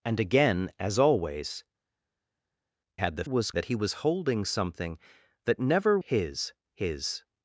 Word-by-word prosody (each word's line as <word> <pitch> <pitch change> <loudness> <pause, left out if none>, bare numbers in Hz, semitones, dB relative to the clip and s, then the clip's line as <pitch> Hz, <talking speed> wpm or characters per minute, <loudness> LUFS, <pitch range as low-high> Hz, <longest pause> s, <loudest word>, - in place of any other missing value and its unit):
And 115 -1 -2
again, 95 -4 +4
as 100 +4 -2
always, 95 - +2 1.3
had 85 -3 -2
the - - -4
was 125 -6 0
that - - 0
he 125 - -1
was 105 +1 -2
holding 150 - +1
something 90 -4 -3 0.5
that - - +2
never 190 +11 +4
his, 80 - -2 0.2
his. 70 -3 -4
110 Hz, 130 wpm, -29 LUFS, 90-135 Hz, 1.3 s, again